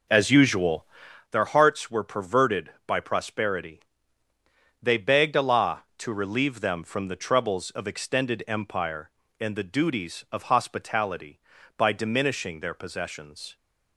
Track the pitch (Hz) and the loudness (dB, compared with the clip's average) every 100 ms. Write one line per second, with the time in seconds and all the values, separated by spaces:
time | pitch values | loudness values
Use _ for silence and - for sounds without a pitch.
0 | _ 107 101 139 131 101 90 80 _ - | _ 4 8 6 6 4 0 -2 _ -20
1 | - - _ 110 104 147 151 147 - 113 | -20 -20 _ -2 2 6 6 4 -6 -4
2 | 101 107 92 123 131 95 76 _ - 95 | -4 -8 0 2 4 0 -4 _ -4 -4
3 | - 98 - - 107 92 82 78 _ _ | -2 -4 -4 -4 -4 -4 -8 -18 _ _
4 | _ _ _ _ _ _ _ _ 120 117 | _ _ _ _ _ _ _ _ 0 0
5 | 95 139 156 147 135 120 95 78 _ _ | 4 4 4 2 2 4 2 -2 _ _
6 | - 101 98 113 143 117 101 87 80 104 | -8 -6 -4 -2 -2 -2 -4 -4 -6 -8
7 | 95 92 - 127 117 92 - - 101 - | -6 -8 0 2 2 -4 -6 -8 -8 -8
8 | - 131 131 110 - 107 104 98 82 78 | -4 -2 -2 -6 -4 -6 -4 -6 -4 -6
9 | 78 _ _ _ 110 104 92 135 165 123 | -14 _ _ _ -6 -6 -4 -2 -2 -2
10 | 85 - - 110 - 123 - - - 113 | -8 -14 -10 -10 0 0 0 -12 -4 -4
11 | 104 85 78 73 _ _ - - 110 101 | -2 -6 -12 _ _ _ -20 0 0 0
12 | 110 120 139 127 90 80 85 80 90 92 | -2 0 -2 -4 -8 -8 -10 -8 -10 -8
13 | 87 - 73 76 - - _ _ _ | -8 -10 -18 -18 -20 -20 _ _ _